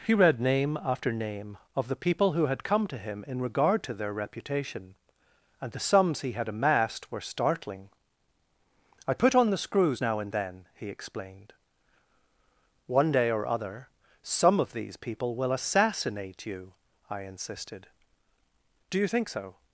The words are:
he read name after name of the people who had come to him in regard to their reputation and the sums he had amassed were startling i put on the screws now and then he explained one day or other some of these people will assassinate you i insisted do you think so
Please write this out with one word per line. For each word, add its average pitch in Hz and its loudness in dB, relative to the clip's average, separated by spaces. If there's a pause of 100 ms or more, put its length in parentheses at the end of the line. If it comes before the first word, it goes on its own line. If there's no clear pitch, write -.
he 220 4
read 170 6
name 135 2
after 127 0
name 107 -6 (180)
of 123 -2
the 131 -2
people 175 0
who 156 2
had 131 -2
come 214 2
to 135 -8
him 104 -8
in 127 -4
regard 139 2
to 120 -8
their 104 -4
reputation 104 -6 (680)
and 123 -8
the 120 -10
sums 185 4
he 131 -4
had 110 -4
amassed 117 0
were 107 -6
startling 110 -4 (1160)
i 135 0
put 254 4
on 240 6
the 196 0
screws 165 2
now 113 0
and 104 -6
then 95 -4 (100)
he 104 -8
explained 98 -12 (1300)
one 139 4
day 123 4
or 110 0
other 113 -4 (340)
some 190 4
of 131 0
these 104 -8
people 120 -4
will 127 0
assassinate 127 0
you 92 -8 (360)
i 101 -6
insisted 95 -12 (1040)
do 185 0
you 202 2
think 233 0
so 98 -8 (180)